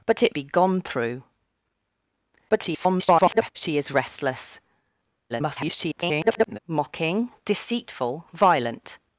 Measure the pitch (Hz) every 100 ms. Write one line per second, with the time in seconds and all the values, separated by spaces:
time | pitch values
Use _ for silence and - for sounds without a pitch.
0 | - 220 233 151 139 175 190 185 - 127
1 | 117 127 - _ _ _ _ _ _ _
2 | _ _ _ _ _ 208 - 156 185 185
3 | - 170 180 208 220 - - 147 135 139
4 | 123 - 135 123 - - _ _ _ _
5 | _ _ _ 117 151 - 156 - 160 -
6 | 175 151 208 220 220 208 - 156 143 -
7 | 165 196 240 - - 202 - 233 - -
8 | 123 151 - 165 190 156 117 113 - -
9 | _